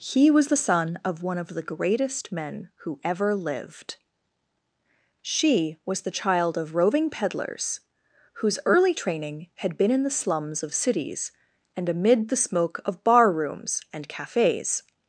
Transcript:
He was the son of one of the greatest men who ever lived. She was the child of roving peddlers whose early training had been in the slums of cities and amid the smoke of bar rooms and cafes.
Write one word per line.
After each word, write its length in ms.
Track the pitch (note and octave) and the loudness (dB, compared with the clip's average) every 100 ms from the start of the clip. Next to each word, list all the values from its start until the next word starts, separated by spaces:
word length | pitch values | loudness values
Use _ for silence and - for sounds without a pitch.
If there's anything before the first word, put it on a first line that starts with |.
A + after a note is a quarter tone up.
He 280 | - B3+ C#4+ | 0 4 6
was 160 | D4 C#4+ | 6 4
the 100 | F#3 | 0
son 420 | - F3 E3 E3+ | 2 0 0 -4
of 180 | F#3+ D#3+ | -6 -4
one 140 | F3+ F3 | -4 -6
of 140 | F3 | -6
the 120 | E3 | -10
greatest 680 | D#3+ D#3+ E3+ A#3 C4+ - - | -8 -4 0 0 -2 -4 -8
men 380 | E3+ D3 C#3 - _ | -8 -8 -10 -14 _
who 160 | E3+ D3 | -10 -6
ever 300 | E3+ F3+ G#3 | -6 -2 -2
lived. 640 | G#3 D#3+ C3 - - - - _ _ _ _ _ _ _ _ _ _ _ _ | -2 -4 -6 -10 -14 -16 -16 _ _ _ _ _ _ _ _ _ _ _ _
She 560 | - - D#4 A3 D#3+ D#3+ | -6 0 4 4 2 -6
was 160 | - G3 | -6 -4
the 160 | - - | -4 -4
child 400 | G3 F3+ E3+ E3 | 0 2 2 -2
of 180 | D#3 | -2
roving 360 | E3 F#3 C#4+ D#4+ | 2 2 2 -2
peddlers 720 | - G3 - - - - - _ _ _ _ _ - | -2 -4 -4 -8 -8 -8 -8 _ _ _ _ _ -2
whose 220 | G#3+ G3+ | -2 0
early 300 | - E4+ F#4+ | 2 4 4
training 540 | E4 - D#3+ D3+ D3+ F3 - | 0 -4 -4 -6 -10 -14 -6
had 200 | F3+ D#3+ | -6 2
been 140 | G3+ | 2
in 140 | C4 | 2
the 120 | C4+ - | 0 -2
slums 480 | - D#3 D3+ D3+ | -2 -2 -2 -6
of 100 | D3+ | -6
cities 580 | - - G3 B2+ - - _ _ _ _ - | -2 -2 -2 -4 -8 -10 _ _ _ _ -4
and 140 | F3 | -2
amid 400 | E3+ G3+ A#3 A3 | 2 4 4 4
the 80 | B3+ | -2
smoke 420 | - F3 E3+ - - | 0 0 0 -2 -6
of 180 | F3+ | -2
bar 260 | - A#3+ A3+ | 6 6 6
rooms 520 | D#3+ D3 - - - - | 4 -4 -6 -8 -8 -8
and 160 | D#3 C#3+ | -12 -12
cafes. 760 | - C#3+ A#3 G3+ A2 - - _ _ | -12 -4 2 2 2 -4 -8 _ _